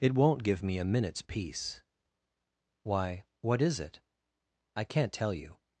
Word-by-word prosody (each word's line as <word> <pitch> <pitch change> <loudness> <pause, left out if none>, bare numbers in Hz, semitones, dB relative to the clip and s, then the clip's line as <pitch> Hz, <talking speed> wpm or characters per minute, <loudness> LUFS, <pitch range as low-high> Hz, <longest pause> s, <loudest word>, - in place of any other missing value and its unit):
It 130 0 +5
won't 140 -1 +6
give 100 -3 +2
me 95 -1 0
a - - -1
minute's 110 +5 +1
peace!" - - -5 1.0
"Why, 95 -2 -1 0.2
what 120 +3 +2
is 155 -1 +4
it?" - - -10 0.7
"I 105 - -1
can't 125 -3 +1
tell 110 -3 0
you. 80 -2 -11
105 Hz, 155 wpm, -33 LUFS, 95-130 Hz, 1.0 s, won't